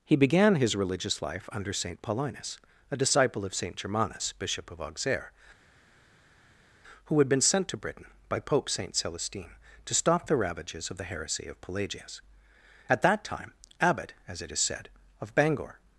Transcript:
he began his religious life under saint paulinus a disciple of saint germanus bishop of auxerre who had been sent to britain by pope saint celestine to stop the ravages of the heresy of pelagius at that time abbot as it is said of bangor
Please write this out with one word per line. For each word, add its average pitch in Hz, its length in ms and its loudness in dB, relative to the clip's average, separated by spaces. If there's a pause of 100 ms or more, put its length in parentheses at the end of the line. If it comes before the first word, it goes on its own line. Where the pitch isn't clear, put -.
he 151 100 6
began 170 400 6
his 117 200 2
religious 95 460 -2
life 78 300 -6
under 98 220 -4
saint - 280 -6
paulinus 117 580 -6 (300)
a 139 80 -4
disciple 127 480 2
of 95 100 -8
saint 90 200 -4
germanus - 580 -2
bishop - 380 -8
of 82 100 -12
auxerre 80 500 -4 (1800)
who 151 120 4
had 135 100 6
been 135 120 4
sent 190 280 2
to - 80 -8
britain - 300 -12 (220)
by 104 100 -2
pope 131 300 0
saint - 260 -6
celestine 85 580 -6 (320)
to - 100 -4
stop 170 320 2
the 156 100 4
ravages 82 540 -4
of 95 60 -8
the 87 80 -8
heresy 80 420 -8
of 76 140 -14
pelagius - 600 -6 (680)
at 127 120 4
that 196 220 4
time - 300 -10 (260)
abbot 160 340 2 (140)
as 87 140 -10
it 78 100 -10
is 78 80 -2
said - 300 -2 (300)
of 107 160 -10
bangor 147 440 2 (180)